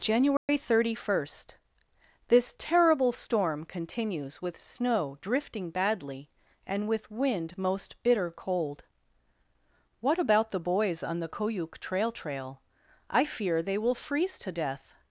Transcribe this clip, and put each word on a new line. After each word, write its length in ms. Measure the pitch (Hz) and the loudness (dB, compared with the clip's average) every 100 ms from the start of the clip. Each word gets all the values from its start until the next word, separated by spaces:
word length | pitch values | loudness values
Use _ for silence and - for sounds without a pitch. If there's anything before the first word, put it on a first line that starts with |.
January 560 | - 226 277 277 - 285 | 2 4 4 2 0 -2
thirty 380 | - 226 233 | 2 2 2
first: 640 | 220 - 190 143 - - - _ _ _ _ _ _ _ | -2 0 -2 -2 -10 -18 -20 _ _ _ _ _ _ _
This 280 | 247 233 - | 6 6 -10
terrible 540 | - 339 339 285 254 | 2 6 6 6 4
storm 540 | 233 - 226 175 151 | 0 0 2 2 0
continues 760 | 160 180 170 - 220 170 139 - | -6 -6 -6 -4 -2 -2 -6 -4
with 160 | 180 170 | -6 -6
snow 640 | - - 247 226 143 143 | -16 -4 0 2 0 -6
drifting 480 | 190 262 - 214 175 | -2 -2 -2 -8 -4
badly, 600 | 185 196 208 143 135 147 _ _ _ | 0 0 0 -4 -10 -12 _ _ _
and 220 | - 202 208 | -6 -4 0
with 240 | 220 - | -2 -4
wind 440 | 214 269 196 165 | -2 0 0 -4
most 400 | - 190 190 - - | -2 -2 -2 -6 -2
bitter 300 | 240 233 175 | 2 2 0
cold. 520 | - - 180 151 143 - _ _ _ _ _ _ _ _ _ _ _ | -4 -2 0 -2 -6 -16 _ _ _ _ _ _ _ _ _ _ _
What 180 | 247 330 | -2 0
about 320 | 254 214 220 | 4 2 2
the 100 | 190 | -4
boys 440 | 170 185 214 165 | -2 0 0 -2
on 160 | 127 170 | -4 -4
the 100 | 165 | -4
Koyuk 480 | - 214 214 160 - | -4 -4 -2 -6 -8
trail 340 | - 185 226 | -4 -2 -2
trail? 520 | 226 160 139 131 135 _ _ _ _ _ | -4 -6 -6 -8 -12 _ _ _ _ _
I 140 | 226 | 0
fear 360 | - - 196 165 | 0 -2 0 0
they 160 | 170 196 | 0 0
will 160 | 226 | 0
freeze 460 | 247 - 285 370 - | -2 -2 -2 -2 -2
to 120 | - | -6
death. 440 | 170 147 135 - - _ | -2 -4 -4 -12 -20 _